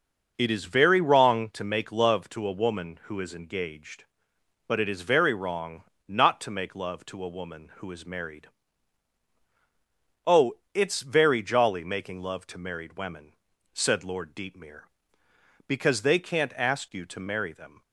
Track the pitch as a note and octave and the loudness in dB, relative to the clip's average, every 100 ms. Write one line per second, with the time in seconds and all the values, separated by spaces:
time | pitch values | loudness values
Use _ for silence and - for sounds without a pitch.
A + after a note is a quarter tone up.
0 | _ _ _ - A#2+ G#2+ F2+ B2+ D#3+ F#3 | _ _ _ -4 -2 -2 0 4 6 6
1 | D#3 C#3 B2+ A2+ A2 - G2+ G#2+ G#2 G#2+ | 6 8 8 6 -2 -8 -4 -4 -2 2
2 | A#2 G#2+ - A2+ G2+ F#2+ A#2 G2+ F2 E2 | 4 4 -2 -6 -6 0 0 -2 -8 -14
3 | - G2+ F2+ E2+ E2 F#2+ F2 D2+ D2+ - | -10 -8 -8 -10 -8 -6 -6 -10 -18 -20
4 | _ _ _ _ _ _ - A2 G2+ F#2+ | _ _ _ _ _ _ -4 -2 -2 -4
5 | F2 C#3 E3+ G#2+ F#2 E2+ E2 E2 _ _ | 0 2 2 -2 -4 -6 -8 -14 _ _
6 | - G2+ D3 - - G2 F#2 F#2+ F2+ F2 | -8 2 2 2 -8 -8 -8 -6 -8 -8
7 | - G2 F#2 F2 F2 D#2 D#2+ - F#2+ F2 | -14 -10 -10 -10 -12 -14 -18 -16 -14 -12
8 | E2 F2+ E2 D2+ - _ _ _ _ _ | -10 -8 -8 -12 -20 _ _ _ _ _
9 | _ _ _ _ _ _ _ _ _ _ | _ _ _ _ _ _ _ _ _ _
10 | _ _ - E3+ A#2+ - _ F#3+ G3 - | _ _ 4 6 6 0 _ -2 -2 -4
11 | C3+ D3+ D#3 A#2+ G2 A#2+ A#2+ F#2 E2 G2+ | 0 4 4 2 2 4 4 2 -4 -6
12 | F#2+ F#2 F#2 F#2 - F#2 F2+ E2+ D#2+ E2 | -6 -8 -6 -8 -10 -12 -8 -8 -10 -8
13 | F#2+ D#2+ D2+ _ _ _ _ - - G#2+ | -8 -8 -18 _ _ _ _ -4 -2 -2
14 | F#2+ F#2 D#2+ - F#2+ E2+ D#2 D2+ _ _ | -2 -8 -8 -12 -14 -14 -20 -20 _ _
15 | _ _ _ _ _ _ _ C3+ D#3 A#2 | _ _ _ _ _ _ _ 0 0 2
16 | B2 F3 - E3 C#3+ - B2 C#3+ - G2 | 2 2 0 -2 -2 -2 -2 -2 -6 -12
17 | A2 - F#2+ G#2+ F#2 D#2 C#2+ D2 _ | -12 -10 -6 -6 -6 -10 -20 -20 _